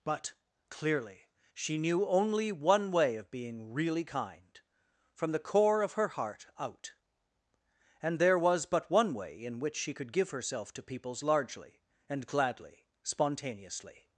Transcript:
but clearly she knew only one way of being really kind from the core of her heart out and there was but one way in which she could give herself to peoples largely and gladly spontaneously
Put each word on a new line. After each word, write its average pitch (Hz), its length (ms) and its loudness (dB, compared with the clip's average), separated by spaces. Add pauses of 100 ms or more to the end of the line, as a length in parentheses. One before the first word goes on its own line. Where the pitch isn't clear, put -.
but - 300 -4 (360)
clearly 127 580 -2 (260)
she - 240 -4
knew 170 300 2
only 214 460 2
one 190 380 4
way 147 260 4
of 104 140 -10
being 117 420 -8
really 160 320 -2
kind 98 560 -8 (520)
from 160 200 -2
the 156 60 0
core 214 440 4
of 196 100 -2
her 214 160 0
heart 110 380 -6 (100)
out - 360 -10 (1080)
and 160 180 -2
there 180 200 6
was 170 260 2
but 165 240 0
one 196 240 4
way 95 320 -8
in 120 140 -8
which 147 160 -4
she - 180 -6
could 127 200 -8
give 185 180 2
herself 120 440 -6
to 127 80 -10
peoples 123 400 -8
largely 143 580 0 (280)
and 139 180 -6
gladly 123 600 -2 (160)
spontaneously 135 1040 -4 (120)